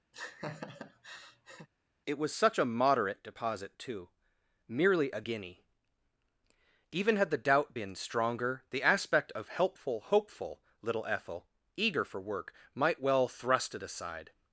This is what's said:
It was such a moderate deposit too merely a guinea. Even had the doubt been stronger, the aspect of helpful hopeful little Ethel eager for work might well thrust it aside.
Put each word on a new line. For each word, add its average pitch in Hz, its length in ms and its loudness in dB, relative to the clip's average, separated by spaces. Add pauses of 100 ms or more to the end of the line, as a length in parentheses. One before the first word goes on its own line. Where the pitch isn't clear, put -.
(2000)
It 143 100 -2
was 147 160 -2
such - 260 4
a 156 60 4
moderate 120 580 2
deposit 107 560 -6
too 98 300 -10 (580)
merely 156 440 2
a 110 100 -6
guinea. 107 440 -8 (1300)
Even 202 240 2
had 196 140 2
the 151 80 0
doubt 139 380 2
been 98 220 -8
stronger, 120 760 -2
the 127 140 -4
aspect 160 480 2
of 110 180 -10
helpful 139 520 -2
hopeful 202 600 0 (200)
little 110 240 -2
Ethel 95 420 -4 (300)
eager 170 280 0
for 101 160 -10
work 95 320 -6 (220)
might 143 260 0
well 131 280 4
thrust - 480 0
it 98 80 -8
aside. 85 480 -10 (220)